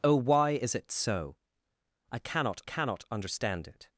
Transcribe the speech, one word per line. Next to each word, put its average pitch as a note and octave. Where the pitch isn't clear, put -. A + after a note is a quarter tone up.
Oh, D3
why D3
is B2+
it -
so? F2
I B2
cannot C3
cannot B2+
understand F#2+
it." -